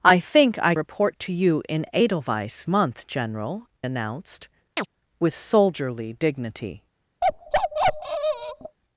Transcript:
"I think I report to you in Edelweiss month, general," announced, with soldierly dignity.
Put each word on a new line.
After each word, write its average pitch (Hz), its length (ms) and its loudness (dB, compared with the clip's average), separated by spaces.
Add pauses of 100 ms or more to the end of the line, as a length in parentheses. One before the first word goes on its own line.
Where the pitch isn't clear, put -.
"I 180 160 8
think 262 380 4
I 170 160 2
report 165 460 -2
to - 120 -6
you 175 340 2
in 156 280 -2
Edelweiss 139 760 0
month, 175 400 0
general," 120 600 -6 (140)
announced, 123 640 -6 (720)
with 170 160 0
soldierly 131 800 0
dignity. 123 680 -4 (2250)